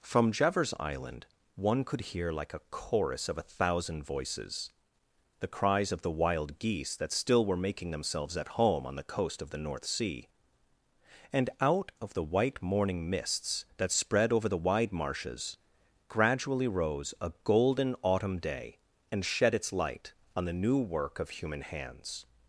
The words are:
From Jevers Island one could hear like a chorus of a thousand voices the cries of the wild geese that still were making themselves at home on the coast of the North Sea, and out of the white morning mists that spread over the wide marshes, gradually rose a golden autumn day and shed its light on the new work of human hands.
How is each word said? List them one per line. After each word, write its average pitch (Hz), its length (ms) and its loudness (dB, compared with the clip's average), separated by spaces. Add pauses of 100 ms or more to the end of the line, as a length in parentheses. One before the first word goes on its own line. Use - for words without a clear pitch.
From 117 300 4
Jevers 156 480 2
Island 127 460 -6 (300)
one 110 300 2
could 127 160 -4
hear 85 300 -4
like 76 220 -6
a - 80 -10 (100)
chorus - 580 -2
of - 80 -4
a - 100 -8
thousand 87 560 0
voices - 680 -6 (680)
the - 80 -4
cries 98 440 2
of 87 100 -4
the 87 100 -2
wild 80 480 0
geese 101 360 -2
that - 180 -4
still 120 320 4
were 95 120 2
making 90 340 -2
themselves 76 440 -4
at 82 240 -4
home 87 260 4
on 67 100 -8
the 71 100 -8
coast - 360 -4
of 76 100 -8
the 76 80 -6
North 76 260 -6
Sea, 78 420 -4 (1040)
and 127 180 2 (120)
out 170 300 2 (100)
of 107 120 -8
the 87 100 -2
white 95 380 0
morning 92 480 0
mists - 560 -4 (120)
that 95 140 0
spread 113 420 2
over 110 160 2
the 92 80 2
wide 98 340 2
marshes, 69 680 -6 (520)
gradually 127 580 2
rose 78 540 0
a 87 100 -4 (120)
golden 127 580 4
autumn 95 380 2
day 67 400 -6 (320)
and 101 120 0
shed 117 320 4
its - 180 -2
light 82 420 -2 (200)
on 90 120 0
the 87 80 0
new 113 260 4
work 80 400 -2
of 80 100 -4
human 76 320 -6
hands. 67 640 -10 (220)